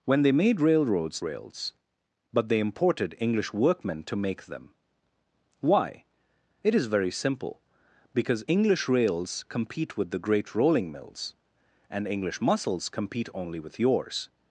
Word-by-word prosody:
When 135 +2 +4
they 140 - +7
made 210 - +5
railroads 140 - +3
rails, - - -6 0.6
but 115 -2 +2
they 110 -1 +3
imported 170 - 0
English 115 -2 0
workmen 105 - +1
to - - -5
make 95 -2 -3
them. - - -14 0.9
Why? - - +2 0.6
It 215 +3 +3
is 150 - +3
very 100 -4 +1
simple; 135 +7 -3 0.5
because 120 -2 0
English 190 +1 +3
rails 110 -9 +1
compete 125 +8 -4
with 100 -5 -2
the 95 - -2
great 105 +3 0
rolling 125 - +3
mills, 70 - -9 0.6
and 100 +1 -4
English 95 -3 -4
muscles - - +1
compete 110 +2 -5
only 85 -3 -7
with 80 -1 -14
yours. - - +1
110 Hz, 140 wpm, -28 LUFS, 95-145 Hz, 0.9 s, they